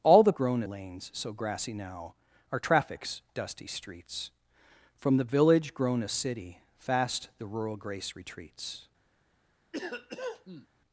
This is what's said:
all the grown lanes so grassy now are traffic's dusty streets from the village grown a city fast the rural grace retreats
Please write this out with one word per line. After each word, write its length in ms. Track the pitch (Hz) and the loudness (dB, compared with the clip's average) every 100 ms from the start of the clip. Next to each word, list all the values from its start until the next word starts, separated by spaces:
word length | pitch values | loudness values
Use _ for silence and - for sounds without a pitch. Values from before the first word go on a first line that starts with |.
all 200 | 160 190 | 10 10
the 100 | 214 | 10
grown 300 | - 127 123 101 | 4 0 0 -2
lanes 420 | 101 95 92 - | -8 -10 -12 -12
so 180 | - 117 | -10 -10
grassy 400 | 104 107 98 - | -6 -6 -4 -6
now 440 | 104 95 90 85 _ _ _ _ | -8 -8 -10 -12 _ _ _ _
are 80 | 127 | -8
traffic's 640 | - 156 - - - - _ | 2 2 2 -12 -12 -14 _
dusty 340 | - 95 - - | -8 -8 -10 -12
streets 640 | - - 87 - - - _ _ _ _ _ _ _ | -12 -12 -16 -14 -12 -12 _ _ _ _ _ _ _
from 180 | 143 135 | 2 2
the 80 | |
village 500 | 120 143 156 165 151 | 4 6 8 6 4
grown 300 | - 127 123 | -2 0 0
a 60 | 104 | -2
city 500 | - 135 117 90 87 _ _ | -4 -4 -6 -10 -16 _ _
fast 520 | - 127 123 - - _ | 0 2 2 -4 -10 _
the 80 | 107 | -8
rural 320 | 110 110 104 | -6 -4 -6
grace 380 | 107 98 - - | -8 -8 -10 -12
retreats 720 | 87 - 85 - - - - _ _ _ _ _ _ _ _ 311 359 240 _ 480 508 453 - 147 - _ _ | -16 -16 -18 -14 -14 -14 -18 _ _ _ _ _ _ _ _ -10 -8 -12 _ -10 -10 -10 -16 -18 -18 _ _